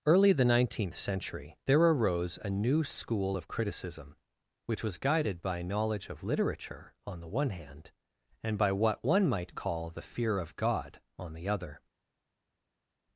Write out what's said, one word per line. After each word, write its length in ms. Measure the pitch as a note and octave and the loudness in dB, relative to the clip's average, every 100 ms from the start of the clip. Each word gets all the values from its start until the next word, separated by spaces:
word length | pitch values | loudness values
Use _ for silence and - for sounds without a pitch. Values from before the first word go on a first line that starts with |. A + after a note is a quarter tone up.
Early 300 | - F3+ G3+ | 6 6 6
the 120 | D#3 | 6
nineteenth 500 | B2 A#2+ B2 - F#2+ | 6 6 4 0 -4
century 640 | - - F#2+ - E2 D2 - - | -2 -2 -2 -4 -8 -10 -6 2
there 120 | C#3+ | 6
arose 600 | E3+ D3 G#2 F2 F2 - | 6 6 4 2 -2 -4
a 60 | G2+ | -2
new 340 | G2 A2+ D3+ | 0 2 2
school 540 | D3+ - - A2 F#2+ | 0 -4 -2 0 0
of 140 | F#2+ - | -2 -4
criticism 640 | - G#2 - F2+ E2 C#2 - _ _ _ _ | -2 -2 -2 -6 -8 -12 -18 _ _ _ _
which 200 | - A2+ | -6 -2
was 160 | A2 - | -2 -2
guided 420 | C3+ D#3+ B2 F2+ | -2 0 -2 -2
by 220 | F#2+ F2 | -4 -4
knowledge 440 | F2 G#2 A2 G#2 - | -2 0 0 -2 -6
of 160 | D#2+ | -8
literature, 720 | F#2+ D#3 E3 D2+ - C#2+ - _ - | -4 0 -2 -4 -10 -14 -16 _ -10
on 120 | F2 | -8
the 80 | F2 | -4
one 220 | G#2 C#3+ | -2 -2
hand, 400 | F2+ D2 D2 - _ _ _ _ _ | -4 -10 -14 -18 _ _ _ _ _
and 160 | A2 G#2 | -6 0
by 120 | G2+ | 2
what 320 | G2 A2 - | 2 0 0
one 240 | A#2+ F#3 F3+ | 0 2 2
might 280 | G2 F2 - | 0 -4 -6
call 340 | F#2+ E2 E2 | -4 -4 -6
the 140 | E2 | -8
fear 340 | - - A#2 G2 | -10 -4 0 0
of 180 | F2 - | -4 -4
God 440 | A2+ G2+ D2 - _ - | -2 -2 -6 -18 _ -12
on 160 | E2+ | -10
the 160 | D#2+ F2+ | -6 -2
other. 320 | G#2 E2 D2 _ _ _ _ _ _ _ _ _ _ _ _ _ | -2 -4 -12 _ _ _ _ _ _ _ _ _ _ _ _ _